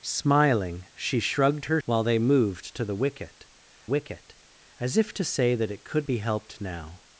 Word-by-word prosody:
Smiling, 115 - +2
she 125 - -1
shrugged 140 +5 +2
her 160 +1 +2
while 115 -1 +1
they 115 0 +2
moved 115 -7 +2
to 120 - -3
the 105 -1 -4
wicket 135 +7 -4 0.4
wicket, - - -4 0.5
as 125 +1 -2
if 220 -1 +3
to 190 - -2
say 125 -5 +2
that 110 -2 -2
it 100 - -13
could 155 -1 -2
be 125 -4 -1
helped 110 0 -5
now. 85 -2 -9
120 Hz, 175 wpm, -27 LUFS, 105-140 Hz, 0.5 s, if